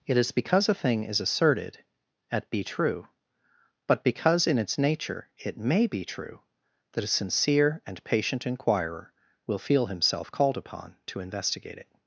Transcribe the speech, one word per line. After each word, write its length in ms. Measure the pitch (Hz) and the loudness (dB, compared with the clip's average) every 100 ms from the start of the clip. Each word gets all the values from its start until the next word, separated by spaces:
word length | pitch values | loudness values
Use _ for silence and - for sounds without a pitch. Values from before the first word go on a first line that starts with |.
It 120 | - 123 | 4 2
is 140 | 120 | 4
because 360 | - - 190 208 | 0 4 4 4
a 60 | |
thing 300 | 196 131 113 | 2 2 0
is 180 | 107 101 | 0 -2
asserted 580 | - - 160 113 90 - _ _ _ _ _ | -2 4 4 4 -4 -12 _ _ _ _ _
at 180 | 113 - | -4 -2
be 140 | 107 | -4
true, 440 | 95 - 160 85 - _ _ _ _ _ _ _ - | -4 0 0 -2 -10 _ _ _ _ _ _ _ 0
but 160 | 139 | 2
because 440 | 131 - 160 170 - | 2 2 2 4 2
in 120 | 131 | 2
its 200 | 107 - | 0 0
nature 500 | 143 156 - 90 - _ | 0 0 -4 -8 -10 _
it 200 | 104 85 | -8 -4
may 280 | 110 180 233 | 0 2 2
be 180 | 101 | -2
true, 360 | 87 - 78 - _ _ _ _ _ | -6 -10 -10 -14 _ _ _ _ _
that 120 | - | -6
a 40 | 104 | -2
sincere 720 | - 95 - - 143 147 156 - | -2 -2 0 2 4 4 0 -10
and 160 | 92 | -12
patient 420 | - 110 - 127 123 | 0 0 0 -4 -4
inquirer 680 | 127 - 101 82 82 - _ _ _ - | -2 2 2 0 -6 -14 _ _ _ -4
will 120 | 101 | -4
feel 280 | - 143 110 | 2 2 2
himself 460 | 92 - 82 85 | 0 -2 -2 -8
called 260 | - 139 123 | 0 2 2
upon 400 | - 90 87 - - | -8 -12 -14 -18 -12
to 140 | 98 | -8
investigate 580 | 92 101 - - 85 - | -6 -4 -4 -6 -10 -14
it. 100 | - _ | -18 _